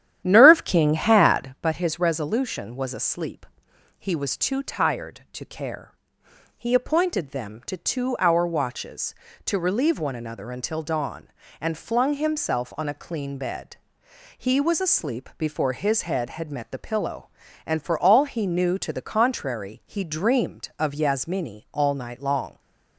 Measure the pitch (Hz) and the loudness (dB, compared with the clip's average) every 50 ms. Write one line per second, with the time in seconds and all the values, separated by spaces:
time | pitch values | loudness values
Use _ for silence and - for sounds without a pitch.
0 | _ _ _ _ - 185 190 220 254 302 339 - - - - 170 151 151 156 160 | _ _ _ _ 0 6 8 12 12 12 10 10 4 2 4 4 4 4 2 2
1 | - 208 226 208 165 120 71 - - 131 135 _ - 160 156 - 180 165 - - | 4 6 6 8 8 6 4 2 -2 -8 -14 _ -4 -4 -2 0 -2 -4 0 0
2 | 175 170 160 147 151 151 202 247 269 - - - 104 104 123 127 135 127 127 110 | 0 0 0 0 -2 -2 -2 -2 -2 -4 -6 -8 -8 -8 -6 -6 -6 -6 -4 -6
3 | - - - 180 170 127 - _ - - _ _ _ _ _ _ _ _ _ _ | -6 -6 -4 -4 -6 -6 -6 _ -20 -20 _ _ _ _ _ _ _ _ _ _
4 | - - 170 147 143 135 - - - - 269 269 277 - - - 180 156 135 98 | -4 -4 -2 -2 -2 -4 -4 -4 -4 -2 -2 -4 -4 -6 -4 0 0 0 0 -2
5 | 80 82 - - - _ - - 139 _ - - 143 127 104 - - - _ _ | -6 -10 -12 -18 -20 _ -14 -14 -14 _ -10 -8 -8 -8 -8 -10 -14 -20 _ _
6 | _ _ _ _ _ _ - - _ _ _ _ - 240 240 247 - - 302 330 | _ _ _ _ _ _ -20 -20 _ _ _ _ -2 2 2 2 2 2 0 2
7 | 370 359 - 196 151 131 - 135 110 101 107 117 - - - - _ - - 254 | 2 2 -2 -4 -4 -4 -6 -8 -8 -8 -12 -14 -10 -10 -10 -8 _ -6 -4 -4
8 | 247 262 254 - 180 175 165 170 175 175 165 151 131 123 - - - 73 71 - | -2 -4 -2 2 2 2 4 4 2 0 0 -2 -2 -2 -4 -8 -12 -12 -10 -10
9 | - - - - - - - - - - - 185 165 180 196 226 285 320 302 196 | -10 -10 -10 -16 -20 -20 -20 -10 -6 -4 -2 0 0 0 0 2 0 0 0 0
10 | 160 139 127 120 117 113 113 104 98 120 123 127 - - 165 160 156 160 160 156 | -2 -4 -4 -4 -6 -8 -8 -8 -8 -8 -8 -8 -6 -6 -6 -6 -2 -2 -2 -2
11 | 147 117 78 76 - _ _ _ - - - - - 165 160 - - - 226 240 | -2 -4 -6 -10 -16 _ _ _ -20 -20 -14 -6 -4 -4 -4 -4 -6 -2 0 2
12 | 254 285 294 277 302 311 311 294 - - 139 123 123 - - - 156 147 143 _ | 2 2 0 0 0 -2 -2 -2 -2 -2 -2 -2 -2 -4 -6 -6 -6 -6 -6 _
13 | - - 170 151 139 139 139 131 135 120 90 67 - - - _ _ _ _ _ | -8 -8 -6 -4 -4 -6 -6 -4 -4 -6 -6 -6 -10 -14 -20 _ _ _ _ _
14 | _ _ - - - - - _ - 254 254 277 277 320 339 - 381 359 - - | _ _ -20 -20 -20 -20 -20 _ 0 0 2 2 2 2 0 0 0 -2 -2 -2
15 | - 147 117 120 - - - _ 160 151 - - 147 127 123 - 175 208 220 - | -2 -6 -6 -8 -10 -14 -8 _ -6 -4 -2 0 -2 0 -2 0 0 0 0 0
16 | - 170 156 127 120 120 - 156 165 151 147 123 113 _ - 127 - - 220 214 | -2 -2 -2 -2 -2 -4 -6 -10 -8 -6 -6 -8 -8 _ -10 -12 -6 -4 -2 -2
17 | 180 113 78 65 - _ _ _ - - - - - - 160 160 - - 170 - | -2 -4 -6 -8 -14 _ _ _ -20 -20 -20 -16 -6 -4 -4 -4 0 -2 -2 2
18 | 151 185 208 262 294 277 - 240 208 185 170 175 180 175 180 196 - - 135 131 | 6 6 6 6 4 2 -2 -2 -2 0 0 0 0 0 0 -2 -4 -6 -6 -6
19 | - - - 214 233 262 247 - - 135 123 110 101 98 110 113 _ _ - 202 | -8 -4 0 2 2 2 0 -4 -4 -4 -4 -4 -6 -8 -12 -14 _ _ -6 -6
20 | 190 160 156 160 175 226 269 262 190 110 87 113 - - _ - 156 147 139 147 | -6 -4 -4 -2 0 2 2 2 0 -2 -4 -12 -16 -16 _ -4 -4 -4 -2 0
21 | 156 143 139 131 - 160 180 196 165 120 101 107 _ _ - 143 147 143 143 139 | 0 0 0 -2 -2 -4 -4 -4 -4 -6 -10 -14 _ _ -2 0 0 0 0 -2
22 | 123 120 120 113 139 139 143 131 104 80 - _ _ _ _ _ _ _ _ | -6 -8 -10 -6 -2 -2 -2 -2 -2 -8 -14 _ _ _ _ _ _ _ _